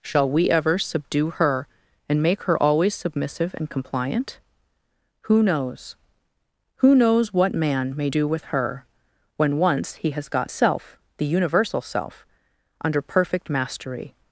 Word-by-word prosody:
Shall 140 -3 +1
we 160 +6 +2
ever 160 +1 +3
subdue 155 -3 -2
her 145 -5 0 0.4
and 150 0 +2
make 175 +5 +1
her 170 -3 +1
always 155 +8 +3
submissive 165 +2 -4
and 155 -1 -6
compliant? 135 - -4 0.8
Who 220 0 +4
knows? 145 -11 -2 0.8
Who 270 +1 +7
knows 230 -3 +4
what 185 +1 +2
man 135 -4 -1
may 145 -1 -2
do 150 +1 +1
with 160 0 -3
her 135 -1 -3 0.5
when 150 -1 +1
once 175 -5 +1
he 160 - -2
has 145 0 -7
got - - -2
self, - - 0 0.2
the 150 - -2
universal 180 +6 +1
self, - - -7 0.6
under 155 -2 0
perfect 180 +3 -1
mastery? 130 -2 -5
155 Hz, 140 wpm, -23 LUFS, 140-180 Hz, 0.8 s, Who